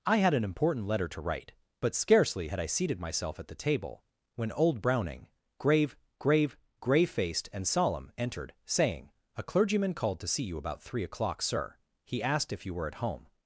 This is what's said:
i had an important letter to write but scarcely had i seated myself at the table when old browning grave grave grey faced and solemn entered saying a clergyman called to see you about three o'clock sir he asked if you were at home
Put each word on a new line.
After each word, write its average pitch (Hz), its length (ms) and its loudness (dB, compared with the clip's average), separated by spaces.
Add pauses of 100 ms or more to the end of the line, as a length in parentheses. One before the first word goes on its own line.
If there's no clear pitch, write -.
i 208 120 4
had 190 160 4
an 120 100 2
important 113 440 0
letter 98 220 0
to 80 120 -8
write 76 320 -4 (260)
but 120 140 0
scarcely 151 540 4
had 87 120 -4
i 85 60 0
seated 131 340 -2
myself 82 400 -4
at - 100 -12
the - 120 -12
table 117 420 -4 (320)
when 113 180 -4
old 151 280 2
browning 104 460 0 (320)
grave 151 360 4 (240)
grave 151 360 4 (240)
grey 156 260 4
faced 87 460 -4
and 95 160 -4
solemn 85 480 0
entered 120 380 -6 (100)
saying 98 460 -2 (260)
a 110 80 -8
clergyman 196 520 2
called 98 240 -2
to 92 80 -8
see - 160 -4
you 87 140 -4
about 76 260 -6
three 113 200 -4
o'clock 92 380 -4
sir 76 360 -4 (280)
he 117 160 -4
asked 139 320 -2
if - 100 -10
you 90 120 -6
were 82 100 -4
at - 160 -8
home 87 240 -6 (200)